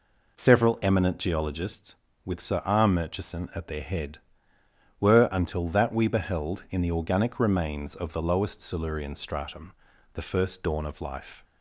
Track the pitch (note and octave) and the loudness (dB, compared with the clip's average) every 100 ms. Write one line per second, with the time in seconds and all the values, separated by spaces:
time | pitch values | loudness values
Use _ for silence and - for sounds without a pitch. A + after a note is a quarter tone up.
0 | _ _ _ - - B2 A#2 A2+ G2 F#2+ | _ _ _ 0 6 8 6 2 2 4
1 | F#2 - F#2 E2 D2+ D2+ F#2+ - - - | 4 0 -2 -2 -2 -4 -6 -8 -14 -20
2 | _ _ - F2+ - F#2 - G#2 A2 F2+ | _ _ -8 -6 -2 -2 0 4 4 4
3 | E2 - - E2+ F2+ - - D2+ C#2+ F2+ | 0 -6 -8 -8 -6 -8 -8 -8 -4 -4
4 | D2 D2+ _ _ _ _ _ _ _ _ | -6 -10 _ _ _ _ _ _ _ _
5 | G2+ A2+ A#2 F#2 F2 F2+ E2+ F#2+ A#2 A2 | 6 8 6 2 -2 -2 0 2 2 2
6 | A2 G#2 E2 F2 D2+ F#2+ - F#2+ F2 E2+ | 0 0 -2 -4 -2 -6 -4 -2 0 -2
7 | E2 F#2+ A#2+ - A2+ F#2 D#2 D2 D2 - | 0 2 0 2 2 2 0 -4 -8 -8
8 | E2+ E2 E2 F2+ G2+ - - E2+ D#2+ D#2 | -6 -2 0 0 0 -4 -6 -4 -4 -4
9 | D2 C#2+ - D2+ C#2+ D2+ E2 _ _ _ | -6 -8 -6 -6 -8 -12 -18 _ _ _
10 | _ - - F#2+ F#2+ - E2 D#2 D2+ - | _ -12 -4 -2 -2 -2 -4 -2 -4 -8
11 | D2+ C2+ - - _ _ | -10 -10 -14 -20 _ _